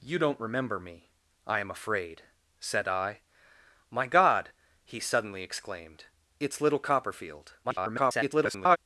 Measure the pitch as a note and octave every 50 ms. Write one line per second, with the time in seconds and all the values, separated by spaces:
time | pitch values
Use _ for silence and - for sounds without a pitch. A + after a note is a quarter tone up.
0 | - B2+ E3 F3 D#3+ D3 C3+ - A2+ A2 A#2 C3 C3 A#2 G#2 F#2+ F2+ F2 E2+ E2+
1 | _ _ _ _ _ _ _ _ _ - A2 G#2 G2+ F#2+ F2+ - - A2 G#2+ G2
2 | F2 E2+ E2 - - _ _ _ _ _ _ _ - - - G#2+ G2 F#2+ F#2 F#2
3 | F#2+ G2+ G#2+ - _ _ _ _ - - - - - - _ _ _ _ A#2 A#2+
4 | C3 B2 D#3+ F3+ F#3+ E3 A#2 G2 F2 - _ _ _ _ _ _ _ - - A2+
5 | - - - A#2+ G#2+ G#2+ G2 F#2+ F#2 F2+ - - - G#2 F#2+ F2 E2 D#2+ D#2 -
6 | - - _ _ _ _ _ _ C#3+ C#3 - - D3 D3+ D3 C3+ - - C#3+ C3
7 | - G#2 F#2+ - - D#2+ D2 D2 - - - _ _ B2 B2+ F#2 F#2 A2 A2 B2+
8 | C#3 B2+ - A#2 C3+ C3+ C#3+ D#3 D3 - - G2 F#2+ - F3 - _